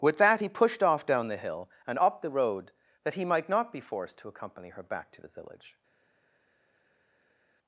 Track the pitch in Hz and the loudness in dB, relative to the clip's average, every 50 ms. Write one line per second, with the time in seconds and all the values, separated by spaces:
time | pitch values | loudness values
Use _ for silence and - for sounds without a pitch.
0 | - 151 156 - 208 208 226 214 214 185 - - 233 226 233 - 202 175 156 147 | 2 2 4 6 6 6 6 2 0 -6 2 4 4 4 4 2 4 4 4 2
1 | - - 139 123 113 113 104 95 98 95 78 87 90 _ _ _ _ - 120 - | 2 0 0 0 0 -2 -6 -6 -6 -8 -8 -8 -10 _ _ _ _ -6 0 2
2 | 180 185 180 - - 156 135 135 127 113 101 95 90 - _ _ _ _ _ _ | 2 2 2 0 -8 -4 0 2 2 2 0 -4 -8 -12 _ _ _ _ _ _
3 | _ 151 - 190 185 175 175 160 160 - 185 220 233 233 - 139 - - 113 98 | _ -6 -4 -4 -2 0 0 -2 0 0 -2 -2 -2 -4 -10 -16 -12 -8 -8 -8
4 | 90 85 - - - 107 - - - 98 _ - 90 87 - 101 90 _ 107 85 | -8 -8 -14 -18 -18 -18 -14 -14 -16 -14 _ -16 -18 -16 -16 -18 -12 _ -10 -10
5 | - _ - - - 80 _ 87 80 80 - - - - _ _ _ _ _ _ | -10 _ -20 -20 -20 -20 _ -18 -18 -18 -20 -20 -20 -20 _ _ _ _ _ _
6 | _ _ _ _ _ _ _ _ _ _ _ _ _ _ _ _ _ _ _ _ | _ _ _ _ _ _ _ _ _ _ _ _ _ _ _ _ _ _ _ _
7 | _ _ _ _ _ _ _ _ _ _ _ _ _ | _ _ _ _ _ _ _ _ _ _ _ _ _